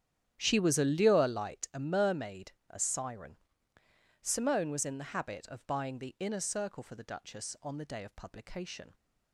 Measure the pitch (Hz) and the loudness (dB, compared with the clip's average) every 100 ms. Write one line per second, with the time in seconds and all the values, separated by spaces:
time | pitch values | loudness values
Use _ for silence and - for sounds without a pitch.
0 | _ _ _ _ - 220 180 143 139 156 | _ _ _ _ 2 6 6 6 4 6
1 | 214 190 127 113 104 - - 139 143 185 | 8 8 6 2 -6 -8 -10 -6 0 4
2 | 202 170 107 95 92 _ _ - - - | 4 2 -4 -10 -16 _ _ -4 -2 0
3 | 131 113 73 - _ _ _ _ _ _ | -4 -8 -14 -18 _ _ _ _ _ _
4 | _ _ - - 247 262 156 147 143 135 | _ _ -2 0 2 2 2 0 -2 -4
5 | 147 196 135 101 - 127 - 139 135 127 | -6 -6 -4 -8 -10 -14 -4 -2 -2 -6
6 | 131 - 196 208 - 208 202 - - 113 | -10 -4 -4 -2 -2 -2 -4 -6 -12 -14
7 | 113 107 - 107 - - 147 147 151 117 | -10 -10 -10 -10 -10 -8 -8 -8 -6 -8
8 | 101 - - - - 180 180 - - _ | -8 -12 -12 -14 -10 -8 -8 -10 -14 _
9 | _ _ _ | _ _ _